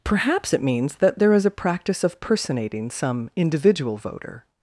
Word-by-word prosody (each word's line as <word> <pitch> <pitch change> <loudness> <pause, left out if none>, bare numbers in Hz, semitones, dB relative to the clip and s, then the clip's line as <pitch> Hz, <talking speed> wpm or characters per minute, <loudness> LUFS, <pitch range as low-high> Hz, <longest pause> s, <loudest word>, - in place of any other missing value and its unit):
Perhaps 290 - 0
it - - +2
means 130 +1 -1
that 190 +1 +2
there 210 0 +6
is 205 -1 +4
a 205 - +4
practice 180 0 -3
of 175 -1 -1
personating 115 - -3
some 120 -3 -4
individual 160 - +2
voter. 105 - -12
170 Hz, 170 wpm, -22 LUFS, 125-205 Hz, -, there